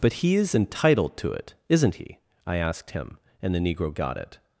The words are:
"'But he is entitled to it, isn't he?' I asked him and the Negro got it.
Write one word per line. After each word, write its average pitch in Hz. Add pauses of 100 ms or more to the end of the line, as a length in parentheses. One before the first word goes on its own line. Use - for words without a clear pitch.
"'But 120
he 175
is 202
entitled 110
to -
it, - (160)
isn't 156
he?' - (260)
I 87
asked 82
him - (220)
and 92
the 87
Negro 85
got 69
it. - (220)